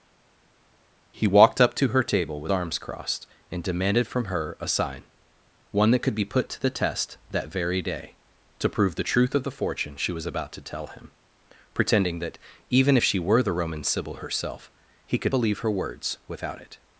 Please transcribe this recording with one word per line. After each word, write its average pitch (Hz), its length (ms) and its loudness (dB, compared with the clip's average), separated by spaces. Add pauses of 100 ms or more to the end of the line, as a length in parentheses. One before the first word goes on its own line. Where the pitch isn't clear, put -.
(1160)
He 107 120 2
walked 104 320 6
up 120 140 4
to 139 120 0
her 120 160 2
table 78 380 -2
with 78 100 -4
arms 90 300 -2
crossed - 480 -8 (240)
and 87 120 -4
demanded 98 440 0
from 120 180 -4
her 82 340 -4
a 80 80 -6
sign 67 360 -2 (680)
one 107 200 4
that 123 100 2
could 113 140 0
be 101 100 0
put - 240 -2
to - 120 -10
the - 100 0
test - 480 -4 (100)
that 78 240 -4
very 90 300 -2
day 82 320 -6 (460)
to 110 80 0
prove 98 260 2
the 95 80 -4
truth 127 320 2
of 131 80 0
the 135 80 -6
fortune 78 460 -4
she - 140 -4
was 82 140 -4
about 78 280 -6
to - 80 -12
tell 76 260 -8
him, - 240 -16 (640)
pretending 98 460 2
that, 82 180 -6 (320)
even 131 260 6
if 120 80 6
she - 160 0
were 104 240 4
the 101 80 0
Roman 82 320 -2
Sibyl 78 320 -4
herself, - 560 -6 (340)
he - 140 -2
could 131 160 0
believe 117 300 2
her 110 120 0
words 76 480 -4 (100)
without 80 320 -6
it. - 180 -20 (200)